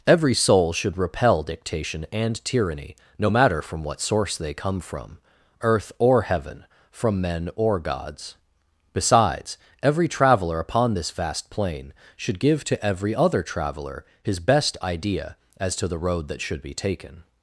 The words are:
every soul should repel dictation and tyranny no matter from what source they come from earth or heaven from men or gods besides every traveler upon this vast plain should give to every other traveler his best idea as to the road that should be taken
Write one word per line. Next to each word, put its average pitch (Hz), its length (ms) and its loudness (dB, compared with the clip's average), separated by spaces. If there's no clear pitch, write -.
every 151 260 6
soul 92 400 4
should 90 240 -2
repel 92 460 2
dictation 78 680 -8
and 113 320 -4
tyranny 82 520 -2
no 104 100 2
matter 104 320 4
from 80 220 -8
what 71 180 -6
source 104 340 0
they 76 200 -6
come 98 240 -4
from 67 400 -12
earth 110 360 0
or 120 240 4
heaven 69 420 -4
from 104 300 0
men 85 340 -2
or 110 220 2
gods 76 580 -8
besides 98 640 2
every 156 240 2
traveler 98 520 4
upon 117 360 0
this 87 180 -2
vast 82 380 -6
plain 73 440 -4
should 98 240 -6
give 143 240 2
to - 220 -2
every 101 280 0
other 131 300 2
traveler 71 600 -6
his 98 160 -2
best 135 420 2
idea 87 540 -4
as 95 180 -2
to 95 140 -2
the 85 100 -2
road 85 300 -2
that 71 120 -8
should 76 200 -6
be 71 120 -12
taken 82 500 -6